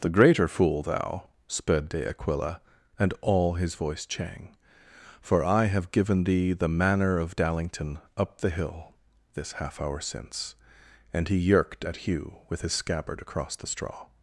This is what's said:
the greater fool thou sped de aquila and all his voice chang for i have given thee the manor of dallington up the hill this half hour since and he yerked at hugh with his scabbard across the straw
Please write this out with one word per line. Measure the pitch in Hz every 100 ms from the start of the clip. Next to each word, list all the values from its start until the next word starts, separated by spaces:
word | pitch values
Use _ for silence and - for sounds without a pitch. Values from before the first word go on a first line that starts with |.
the | 87
greater | 87 139 165 82
fool | - 87 76
thou | 76 - - 87 - _ _
sped | - - 78 76
de | 82 64
aquila | - - 73 73 85 _ _ _ -
and | 98 -
all | - 95 87
his | 85 87
voice | - 78 76 -
chang | - 87 - 87 - _ - - - - -
for | - 90
i | 82 107
have | 110 98 87
given | - 98 95
thee | 90 92 92
the | 90 82
manor | 82 92 98 95 90
of | 82
dallington | - 82 82 85 - 76 76 - -
up | 98 -
the | 98
hill | 82 82 80 - _ _ _ _
this | - 69
half | - 69 -
hour | 73 71
since | - 58 - - - - - - - - _
and | 85 85
he | 95
yerked | 87 95 73 -
at | 85 - -
hugh | 85 - - _
with | 85
his | 82
scabbard | - - 80 - 85
across | - - 69
the | - -
straw | - - - - _